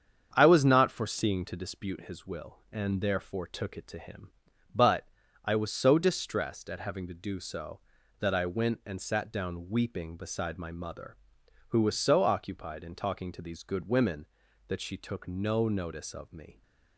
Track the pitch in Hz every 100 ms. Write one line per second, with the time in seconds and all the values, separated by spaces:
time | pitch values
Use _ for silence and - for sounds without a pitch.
0 | _ _ _ - 151 170 135 131 131 -
1 | 110 - 110 95 90 87 90 - 98 90
2 | - 87 - 85 76 - _ 107 101 98
3 | 101 95 - 95 85 - 104 - - 85
4 | - - 101 _ _ _ _ 104 120 90
5 | - _ _ _ - 107 107 - 131 156
6 | 180 - - 107 71 - - 90 95 95
7 | 87 85 101 95 - 85 78 - _ _
8 | _ _ 101 92 90 98 117 113 - 95
9 | - 107 107 107 92 87 87 117 120 92
10 | 82 82 85 - 87 82 85 85 85 -
11 | - - _ _ _ - - 117 107 -
12 | - 160 190 98 - 87 82 78 82 87
13 | 101 92 92 85 85 82 - 98 90 123
14 | 113 76 78 _ _ _ - 95 - 95
15 | - 98 - 92 104 110 113 101 85 76
16 | - 76 73 85 - - _ _ _